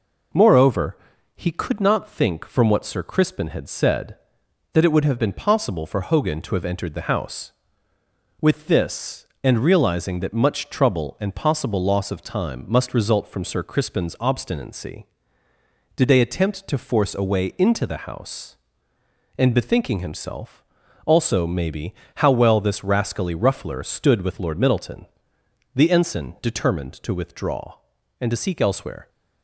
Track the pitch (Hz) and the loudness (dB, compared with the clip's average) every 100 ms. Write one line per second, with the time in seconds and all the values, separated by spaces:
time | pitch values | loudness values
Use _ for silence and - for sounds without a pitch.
0 | _ _ _ 156 214 135 135 110 78 - | _ _ _ 4 8 8 6 4 -4 -6
1 | _ _ _ - 170 - - 208 196 214 | _ _ _ -4 -4 -4 -6 0 2 2
2 | - - 113 82 - - 113 104 - 95 | -2 -2 0 0 -4 2 4 4 0 -8
3 | - - 92 - 80 78 71 - 127 65 | -4 0 0 -2 -6 -6 -10 0 0 0
4 | - - _ _ _ _ _ 156 165 151 | -6 -16 _ _ _ _ _ 2 4 4
5 | 143 120 107 - - 214 - 87 78 98 | 2 0 -2 -2 -2 0 -2 -6 -4 -6
6 | - 160 104 78 - 95 87 90 87 73 | 0 0 0 -4 -4 -4 -2 -4 -6 -6
7 | - 113 - - - _ _ _ _ _ | -4 -4 -4 -14 -16 _ _ _ _ _
8 | _ _ _ _ 151 - - 147 80 - | _ _ _ _ 0 0 2 2 2 -6
9 | - - _ _ 131 117 135 185 110 87 | -12 -16 _ _ 2 2 4 4 4 0
10 | 95 90 92 113 139 - - - 131 85 | -4 -4 -4 0 0 0 -12 0 0 2
11 | 71 - 104 - 151 156 120 98 92 101 | -6 -6 -8 -2 -2 -2 -2 0 2 0
12 | - 92 - 110 82 64 87 120 - 123 | 0 -8 -6 -6 -4 -6 0 0 2 0
13 | 104 107 - 98 90 92 - - - 104 | 2 0 0 -8 -4 -6 -4 -4 -4 -4
14 | 85 - 120 135 - 80 58 - - 50 | -6 -4 -4 -4 -6 -8 -8 -12 -12 -14
15 | - _ _ _ _ _ _ _ _ - | -18 _ _ _ _ _ _ _ _ -2
16 | 127 131 120 - 190 - - 135 - 117 | 4 4 2 0 -2 -2 -6 -6 0 0
17 | 98 - 98 98 92 - 202 233 98 78 | 0 -2 -2 0 -2 0 0 2 -2 -6
18 | - 50 - - - _ _ _ _ _ | -10 -12 -14 -16 -16 _ _ _ _ _
19 | _ _ _ - 127 117 - 240 - 98 | _ _ _ 0 2 2 2 0 0 -4
20 | 87 78 - - 113 _ _ _ _ _ | -4 -8 -10 -10 -12 _ _ _ _ _
21 | - 165 - 98 85 90 85 73 78 - | 2 2 4 0 0 0 -2 -4 -8 -12
22 | _ - 147 123 120 107 101 98 98 101 | _ 0 2 6 4 4 2 -2 0 0
23 | 101 - 90 85 117 135 80 65 - - | 0 -4 -4 2 0 0 -8 -8 -8 0
24 | 147 113 90 - 87 78 131 98 - - | 2 2 0 -4 -4 0 0 0 -4 -16
25 | - _ _ _ _ _ _ 123 165 175 | -18 _ _ _ _ _ _ 2 4 4
26 | 170 - 67 - 117 - 139 85 65 - | 2 -4 -8 -6 -6 -2 -2 -2 -6 -10
27 | - 87 85 - 92 65 - - _ _ | -6 -4 -6 -6 -6 -6 -10 -20 _ _
28 | _ _ 120 113 - 180 107 92 - 50 | _ _ -4 -2 -4 0 0 0 -8 -12
29 | - _ _ _ | -18 _ _ _